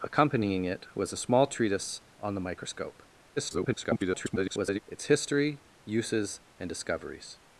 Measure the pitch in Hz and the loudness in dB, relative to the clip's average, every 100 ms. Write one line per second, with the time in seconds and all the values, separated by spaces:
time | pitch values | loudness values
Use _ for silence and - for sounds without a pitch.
0 | - - 147 127 104 92 90 95 - - | 2 4 4 4 2 2 0 -4 -6 -4
1 | 95 - - 127 139 - 113 98 - - | -2 -2 4 6 6 2 0 0 -2 -10
2 | - - 104 101 90 87 - - - - | -14 -8 -4 -4 -4 -6 -10 -8 -10 -10
3 | - - - - - - 92 113 - 113 | -20 -20 -6 -6 -2 -2 0 -2 0 0
4 | 92 90 - 92 95 - 95 98 - - | 0 0 -2 0 0 0 0 -2 -4 -12
5 | - 147 - 143 147 143 - - - 110 | 2 2 4 2 2 -2 -14 -16 -2 0
6 | 110 113 101 - - - 92 80 - 80 | 2 0 0 -6 -16 -10 -6 -6 -2 -4
7 | 76 73 - - - | -4 -12 -14 -18 -20